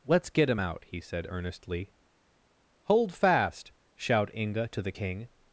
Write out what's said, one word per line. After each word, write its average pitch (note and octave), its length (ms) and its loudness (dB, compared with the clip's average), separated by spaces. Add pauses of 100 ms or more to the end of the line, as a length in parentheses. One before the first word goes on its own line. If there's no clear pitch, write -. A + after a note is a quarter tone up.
"Let's E3+ 260 2
get D3+ 200 4
him A2 120 0
out," F2+ 260 -4
he F2 160 -10
said E2+ 280 -6
earnestly. F2+ 640 -6 (880)
"Hold G#3+ 320 2
fast!" D3+ 580 2 (220)
shout A2 400 0
Inga A2 340 -2
to - 140 -6
the F#2+ 100 -4
King. G2 380 -6 (240)